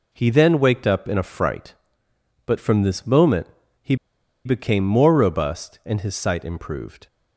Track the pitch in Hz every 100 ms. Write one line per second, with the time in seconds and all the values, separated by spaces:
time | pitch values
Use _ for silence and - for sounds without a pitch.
0 | _ _ 120 127 160 160 131 123 107 95
1 | - 98 90 - 85 50 - _ _ _
2 | _ _ _ _ - 113 - 107 98 92
3 | - 135 170 90 - _ _ _ - 131
4 | _ _ _ _ 127 123 - 101 95 113
5 | 151 156 101 80 76 76 - _ - 107
6 | 98 - 101 87 71 85 - 71 52 -
7 | - _ _